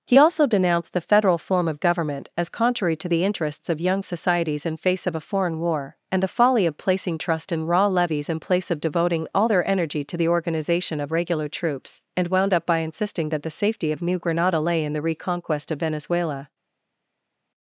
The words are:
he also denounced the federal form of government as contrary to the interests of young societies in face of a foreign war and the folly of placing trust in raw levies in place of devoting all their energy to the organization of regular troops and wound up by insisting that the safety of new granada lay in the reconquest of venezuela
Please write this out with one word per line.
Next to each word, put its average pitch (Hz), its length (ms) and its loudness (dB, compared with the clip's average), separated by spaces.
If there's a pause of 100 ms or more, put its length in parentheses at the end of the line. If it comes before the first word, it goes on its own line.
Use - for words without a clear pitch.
he 247 140 6
also 302 300 6
denounced 180 460 2
the 170 80 0
federal 202 380 4
form 180 300 0
of 147 120 -4
government 160 560 0
as 170 120 -2
contrary 214 480 0
to 170 120 -8
the 170 160 2
interests 170 440 -4
of 156 120 0
young 185 220 0
societies 165 640 -2
in 160 120 -2
face 185 320 -2
of 160 80 -2
a 156 60 -4
foreign 180 380 -2
war 156 380 -2 (140)
and 185 120 0
the 190 60 -2
folly 240 380 2
of 151 100 -2
placing 180 420 -2
trust 160 320 -2
in 160 140 -2
raw 175 220 2
levies 170 420 0
in 165 100 -2
place 180 320 0
of 151 100 0
devoting 170 540 0
all 214 140 2
their 208 200 2
energy 170 380 0
to 165 140 -6
the 165 100 2
organization 170 720 0
of 147 120 -4
regular 165 360 -2
troops - 540 -6 (140)
and 175 120 0
wound 190 240 2
up 170 140 0
by 165 140 0
insisting 160 500 -4
that 151 140 -4
the 160 60 -4
safety 202 420 -2
of 160 100 -4
new 180 160 0
granada 170 420 0
lay 165 240 0
in 151 100 -2
the 151 80 -2
reconquest 165 680 -4
of 147 100 -4
venezuela 156 720 -4 (1120)